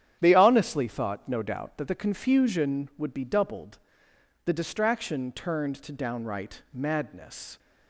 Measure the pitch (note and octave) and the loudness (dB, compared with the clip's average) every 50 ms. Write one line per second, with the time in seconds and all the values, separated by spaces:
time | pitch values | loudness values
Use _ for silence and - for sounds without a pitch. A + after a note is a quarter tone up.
0 | _ _ _ _ E3+ E3+ F3+ F#3 F#3+ A3+ B3+ A#3 E3+ - - D3+ B2+ A2+ - - | _ _ _ _ 6 8 10 10 10 8 8 6 2 2 -2 -2 -2 -2 -2 -4
1 | A#2+ G2+ G2+ - _ - B2+ A2+ G#2+ G#2+ G#2 F#2+ G1+ - _ - D3 - F#3 - | -4 -4 -4 -6 _ -4 -4 -2 -2 -4 -4 -6 -8 -10 _ -8 -4 -4 -4 -2
2 | - G#3 G3 - - B3+ C4 C4+ C4 A#3 F#3 F3 D3 C#3 C#3 C#3 C#3+ C#3 _ - | -2 -4 -4 -2 0 2 4 4 4 2 2 0 0 0 0 -2 -4 -8 _ -8
3 | D3+ C#3+ B2 C#3 C3 B2 - G#3 G3 - A2+ F#2 D#2 G#2 - _ _ _ _ _ | -8 -6 -4 -6 -6 0 0 0 0 0 -4 -10 -10 -14 -18 _ _ _ _ _
4 | _ _ _ _ _ _ _ _ _ F3 E3 D#3+ E3 - - - G#3+ A3 A#3+ A3+ | _ _ _ _ _ _ _ _ _ -2 -2 -2 -4 -6 -2 0 0 0 0 -2
5 | - - D#3+ C3+ B2+ B2+ B2 - - F3+ E3 D#3 D3 C#3+ C3+ - - - D3 C3 | -4 -6 -4 -4 -4 -6 -8 -8 -6 -4 -4 -2 -2 -4 -6 -8 -10 -14 -8 -6
6 | C#3 A#2+ A#2+ A#2+ A2+ A2+ G#2 G2+ F#2+ - - - _ _ - B2+ C#3 D3+ D#3 D3+ | -6 -4 -4 -6 -6 -6 -6 -6 -8 -10 -14 -20 _ _ -8 -6 -4 -2 -2 -2
7 | C#3 - - F2 D#2 - - - - - - _ _ _ _ _ _ | -4 -6 -12 -18 -18 -18 -16 -16 -16 -16 -18 _ _ _ _ _ _